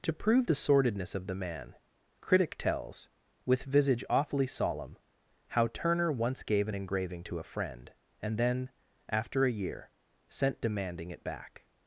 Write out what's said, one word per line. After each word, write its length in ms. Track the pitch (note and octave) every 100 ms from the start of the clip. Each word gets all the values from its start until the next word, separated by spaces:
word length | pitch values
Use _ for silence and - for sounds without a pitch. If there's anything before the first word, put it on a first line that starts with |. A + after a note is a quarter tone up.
To 100 | -
prove 340 | D3+ - B3
the 100 | A#3+
sordidness 580 | D3 - C#3 B2+ G2+ F2+
of 140 | F#2+ G2
the 80 |
man, 400 | F#2+ F2+ D#2 A#1+ - _ _ _ _
critic 340 | - F#3 - -
tells, 520 | G2 D2 A#1 - - _ _ _
with 200 | - B2+
visage 400 | C#3 C#3 C#3 A#2+ -
awfully 380 | B2 D3 C#3 C3
solemn, 500 | - F#2+ D2+ C#2 - _ _ _ _ _
how 200 | - A#2
Turner 420 | - E3+ E3+ E3+
once 320 | B2+ A#2 B2+
gave 260 | - G#2 G2+
an 60 |
engraving 500 | G2+ F#2+ F#2+ F#2 F2
to 160 | E2+ E2+
a 40 |
friend 480 | - - F2 B1 B1+ _ _ _
and 180 | G#2+ A2
then, 320 | A#2+ B2+ B2+ _ _ _ -
after 340 | G#2+ A2 C3+
a 80 | C3
year, 380 | G#2+ F2+ A1 - _ _ _ _
sent 320 | - C#3 -
demanding 500 | A2+ G#2 F#2 E2+ E2+
it 140 | E2+
back. 420 | F2 D2+ - - _ _